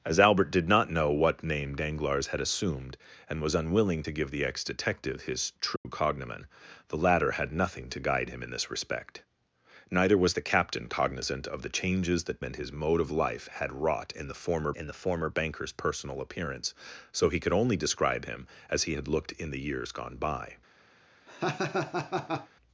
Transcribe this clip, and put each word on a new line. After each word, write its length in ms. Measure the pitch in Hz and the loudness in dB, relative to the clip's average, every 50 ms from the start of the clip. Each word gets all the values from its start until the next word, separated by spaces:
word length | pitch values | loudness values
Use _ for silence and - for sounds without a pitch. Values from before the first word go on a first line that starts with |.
| _ | _
As 160 | - 82 85 | 4 8 8
Albert 300 | 98 104 104 95 95 76 | 10 10 8 6 4 4
did 180 | 87 92 82 | 4 2 6
not 220 | 87 104 110 - - | 6 6 6 6 4
know 220 | 82 80 78 73 | 2 2 4 4
what 320 | 73 73 80 80 73 - - | 4 4 4 4 2 2 -2
name 320 | 80 78 73 71 69 69 | -2 -2 -2 -2 -4 -4
Danglars 520 | 78 78 76 76 76 73 69 71 71 67 | -4 -2 -2 -2 -2 0 0 0 0 0
had 140 | - - 69 | -2 -2 -2
assumed 560 | 65 - - - 107 92 73 65 65 65 65 _ - - - - - - | -2 -2 -2 0 0 -2 -2 -2 -6 -10 -14 _ -18 -20 -20 -20 -10 -6
and 100 | 76 78 | -4 -2
was 140 | 76 78 78 | 0 2 2
unwilling 480 | 85 80 80 87 110 110 98 87 78 | 2 2 4 4 4 4 4 2 0
to 120 | 76 82 | -2 -4
give 180 | 76 76 73 69 | -2 -2 -4 -2
the 140 | 71 71 69 | -2 -2 -2
ex 180 | 65 67 - | -2 -2 -4
detective 600 | - - - - - 110 104 - - 67 65 67 | -6 -6 -6 -2 -2 -2 -2 -2 -4 -6 -6 -6
his 280 | - - - - - - _ _ | -6 -6 -4 -4 -4 -6 _ _
true 280 | - - - - - 78 | -6 -4 -4 -6 -6 -8
cognomen, 580 | - - 78 76 71 69 64 60 53 50 - - - - - - - - _ | -2 0 0 0 0 -2 -6 -8 -10 -12 -12 -18 -20 -20 -20 -20 -20 -20 _
the 100 | _ - | _ -2
latter 360 | 76 82 90 90 82 76 67 | 4 6 6 6 6 4 2
had 180 | - - 76 65 | 2 0 -4 -2
nothing 380 | 71 80 90 85 - - 64 64 | 0 0 0 0 -2 -10 -10 -10
to 120 | - 71 | -10 -4
guide 280 | 67 71 67 64 64 - | -2 0 0 0 0 -4
him 120 | 62 62 | -6 -10
in 100 | 62 62 | -10 -8
this 200 | 60 - - - | -6 -6 -6 -6
respect. 540 | - - - - 60 58 - - _ - _ _ _ _ _ _ _ _ _ _ - - - _ | -6 -8 -4 -4 -6 -6 -6 -12 _ -20 _ _ _ _ _ _ _ _ _ _ -20 -20 -8 _
Neither 260 | 90 90 92 95 104 | 2 4 6 6 6
was 180 | 92 90 87 - | 6 6 4 4
the 60 | 87 | 2
Captain 460 | - - - 92 - - - 57 57 | 0 2 2 2 2 2 -4 -8 -6
cognizant 600 | 58 - - 67 64 65 65 - - 71 67 67 - | -4 0 0 0 0 0 -4 -4 -4 -4 -4 -6 -8
of 140 | - - | -8 -8
the 60 | - - | -8 -6
changes 560 | - - - 90 92 95 90 87 87 80 - | -4 -2 0 0 2 2 2 2 2 0 0
that 180 | - - - | -4 -6 -6
and 140 | - 64 - | -8 -8 -6
his 160 | - 73 - | -8 -8 -8
mode 300 | 71 76 78 78 85 82 | -6 -2 2 2 4 4
of 80 | 78 69 | 2 2
life 380 | 76 80 73 64 57 - - - | 2 0 0 0 -2 -6 -10 -14
had 240 | - - 71 69 | -6 -6 -6 -6
wrought 400 | 65 67 76 80 71 57 - - | -2 0 0 2 0 0 -4 -10
in 160 | - - 76 69 | -10 -10 -10 -10
the 120 | - - | -10 -6
former 320 | - - 85 80 76 73 | -2 0 0 2 2 0
in 140 | 73 - 80 | -2 -2 -8
the 120 | 73 - - | -10 -10 -4
former 300 | - 92 90 82 80 76 | -2 0 0 0 0 0
banker's 460 | - 80 80 80 71 - 67 65 - | 0 0 -2 -2 -2 -6 -10 -10 -8
personal 480 | - - 78 71 - - 69 65 69 | -2 -2 -2 -2 -2 -6 -8 -6 -6
appearance, 520 | 65 - - - 87 73 69 64 - - - - - - - - - - | -8 -8 -6 -6 -4 -4 -6 -6 -6 -8 -8 -8 -18 -16 -16 -18 -20 -10
so 160 | - - 92 82 | 0 2 2 4
he 120 | 78 82 | 2 2
could 120 | - 85 | 2 2
only 240 | 87 98 120 127 107 | 4 4 4 4 2
describe 480 | 78 76 71 - - - 67 64 60 - | 2 2 -2 0 2 2 2 2 -2 -4
him 240 | - 58 58 69 - - - - - | -6 -10 -10 -12 -18 -20 -20 -6 -4
as 140 | - 76 - | -2 -2 0
he 100 | 87 76 | 0 -2
had 140 | 73 73 76 | -4 -2 0
looked 240 | 76 76 76 - | 0 0 -2 -4
in 180 | - - 85 78 | -10 -8 -8 -6
the 100 | 69 67 | -6 -4
years 320 | 67 73 69 64 60 57 | -4 -4 -4 -4 -6 -6
gone 240 | - - 60 62 65 | -8 -10 -10 -10 -6
by. 400 | 65 73 78 73 60 53 55 - - _ - - - - _ - - - _ _ - _ - - - 175 180 - - 190 151 - 190 151 - - 175 - - - 160 131 - 165 131 - - - _ _ _ | -4 -2 -2 -2 -4 -6 -10 -14 -20 _ -20 -20 -20 -20 _ -20 -20 -20 _ _ -20 _ -20 -8 -4 -2 -2 0 -2 -4 -2 -2 -4 -4 -2 -4 -6 -4 -4 -6 -6 -4 -4 -6 -6 -6 -12 -20 _ _ _